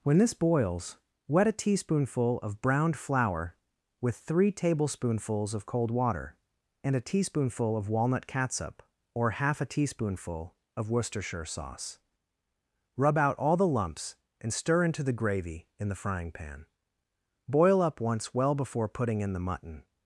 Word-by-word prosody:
When 145 +3 +5
this 230 +4 +6
boils, 125 - +1 0.3
wet 185 +9 +5
a - - +5
teaspoonful 150 - +1
of 105 -1 -8
browned 140 +4 +2
flour 95 - 0 0.4
with 120 -3 -1
three 185 +5 +3
tablespoonfuls 120 - -1
of 105 -1 -6
cold 115 -2 -1
water, 120 -1 -1 0.5
and 135 -1 +1
a 130 - 0
teaspoonful 125 - 0
of 105 -2 -4
walnut 115 +4 +1
catsup, 130 -2 -3 0.3
or 120 +2 0
half 145 +1 +1
a - - 0
teaspoonful 100 - -4 0.2
of 110 -1 -5
Worcestershire 105 -7 -3
sauce. - - -8 1.0
Rub 145 +4 +4
out 145 -3 +4
all 155 +6 +3
the 195 +1 +5
lumps 105 - -2 0.2
and 115 - -5
stir 165 +9 +3
into 160 -3 0
the 135 -2 0
gravy 95 -7 -3
in 105 - -4
the 95 -2 -6
frying 85 -4 -4
pan. 75 -2 -14 0.8
Boil 175 +8 +7
up 165 -8 +1
once 115 -1 -2
well 135 +4 +3
before 115 -5 -2
putting 115 -4 -2
in 100 -1 -3
the 90 - -4
mutton. 80 -4 -7
120 Hz, 155 wpm, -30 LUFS, 105-150 Hz, 1.0 s, Boil